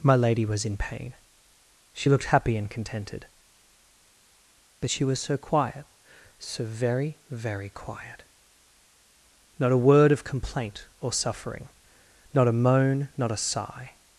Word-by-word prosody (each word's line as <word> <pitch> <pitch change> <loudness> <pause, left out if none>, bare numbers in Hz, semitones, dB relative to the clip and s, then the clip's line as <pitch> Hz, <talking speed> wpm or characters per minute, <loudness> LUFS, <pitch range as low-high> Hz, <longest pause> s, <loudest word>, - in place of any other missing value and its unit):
My 135 -2 +7
lady 115 -2 +3
was 105 0 -2
in 105 -2 -4
pain; - - -9 0.8
she 140 - 0
looked 140 -1 +4
happy 130 -5 +3
and 105 -1 -5
contented. 105 -1 -9 1.5
But - - -3
she 140 - 0
was 130 -1 0
so 145 0 -2
quiet, - - -1 0.5
so 120 - -7
very, 125 +7 -3
very 110 -5 -7
quiet! - - -14 1.3
Not 125 - +2
a 130 - +5
word 145 +4 +8
of 145 - +2
complaint 115 -4 -7
or - - -6
suffering, - - -3 0.6
not 125 -2 +5
a - - +2
moan, 135 +3 +3
not 120 -4 -1
a 110 - -4
sigh. - - -4
125 Hz, 135 wpm, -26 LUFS, 110-135 Hz, 1.5 s, word